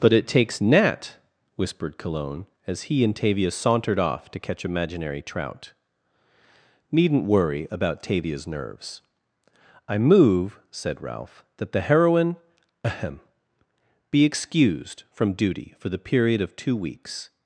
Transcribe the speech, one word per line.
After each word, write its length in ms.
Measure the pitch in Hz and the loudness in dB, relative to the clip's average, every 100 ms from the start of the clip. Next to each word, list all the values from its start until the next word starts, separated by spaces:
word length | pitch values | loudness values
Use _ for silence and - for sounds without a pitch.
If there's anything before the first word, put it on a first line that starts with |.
"But 120 | 117 | 6
it 140 | 110 - | 4 4
takes 320 | 135 113 - | 0 0 0
Nat," 580 | 104 160 185 - - - _ _ _ - | 4 4 4 -2 -14 -20 _ _ _ -6
whispered 420 | 92 - 82 - | -6 -4 -10 -8
Cologne, 480 | 87 78 69 71 98 _ | -8 -6 -6 -8 -14 _
as 240 | - 90 - | -10 -10 -4
he 140 | 147 | 0
and 120 | 113 | 0
Tavia 360 | 104 107 101 92 | 2 0 0 -2
sauntered 480 | - 123 117 117 98 | 0 0 0 0 0
off 320 | 85 64 - | 0 -2 -10
to 80 | - | -12
catch 260 | - 92 | -8 -6
imaginary 560 | 95 87 85 85 78 71 | -4 -2 -2 -4 -6 -6
trout. 520 | - 87 69 - - _ _ _ _ _ _ _ _ _ _ _ _ | -8 -8 -8 -10 -20 _ _ _ _ _ _ _ _ _ _ _ _
"Needn't 360 | 156 175 143 98 | 2 4 2 4
worry 400 | 104 82 73 80 | 2 2 -2 -6
about 320 | 92 92 73 | -4 -4 -4
Tavia's 460 | - 95 82 71 78 | -2 -2 -2 -8 -8
nerves." 560 | 76 60 50 - - _ _ _ _ _ _ _ - - | -8 -10 -12 -18 -18 _ _ _ _ _ _ _ -20 -6
"I 120 | 104 | 0
move," 600 | 123 202 131 90 95 - _ | 4 6 6 4 0 -8 _
said 320 | - - 71 | -10 -8 -8
Ralph, 420 | 65 57 - - _ - | -10 -10 -12 -18 _ -12
"that 140 | 104 | -4
the 100 | - | -4
heroine 560 | 92 151 170 170 170 175 _ _ _ _ | 2 4 4 2 0 -2 _ _ _ _
ahem, 360 | 117 - 85 71 _ _ _ _ _ _ _ _ _ | -6 -4 -8 -10 _ _ _ _ _ _ _ _ _
be 160 | 147 | 2
excused 760 | 147 - - 165 123 73 - - _ | 2 2 -2 4 4 2 -8 -18 _
from 220 | - 110 | -2 -2
duty 420 | 95 104 - - _ | 2 0 0 -10 _
for 120 | 98 | -8
the 100 | 92 | -8
period 420 | - 135 117 113 | -2 2 2 2
of 140 | 90 | -2
two 200 | - - | -4 -4
weeks. 540 | 117 82 - - - - _ | -2 -4 -10 -14 -14 -16 _